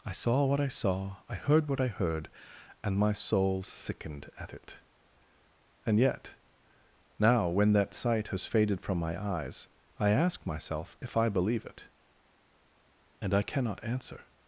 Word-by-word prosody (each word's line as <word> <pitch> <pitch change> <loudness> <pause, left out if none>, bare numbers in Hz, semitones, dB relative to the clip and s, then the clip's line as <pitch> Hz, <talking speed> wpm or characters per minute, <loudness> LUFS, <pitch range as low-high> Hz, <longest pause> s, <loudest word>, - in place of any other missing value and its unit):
I 105 - -6
saw 125 +8 +2
what 140 +1 +2
I 145 - +2
saw, 95 -5 -1
I - - -5
heard 150 +1 +3
what 135 0 -1
I 130 - +3
heard, 80 -8 -3 0.5
and 100 -1 -1
my 105 +1 +3
soul 95 -2 +2
sickened 75 -5 -8
at - - -11
it; - - -14 1.1
and 110 -1 +4
yet 130 +1 +1 0.8
now 110 -4 +5
when 105 +3 +4
that 100 -1 +3
sight 115 -3 0
has 95 - -3
faded 105 -4 +2
from 95 - -2
my 85 +1 -3
eyes, 90 -10 -4 0.3
I 105 0 +4
ask 165 +11 +2
myself 75 -1 -5
if - - -8
I 115 0 +5
believe 105 +2 0
it, - - -15 1.3
and 100 - -3
I 100 +1 +4
cannot 125 -6 -3
answer. 125 +3 -5
105 Hz, 155 wpm, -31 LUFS, 95-120 Hz, 1.3 s, now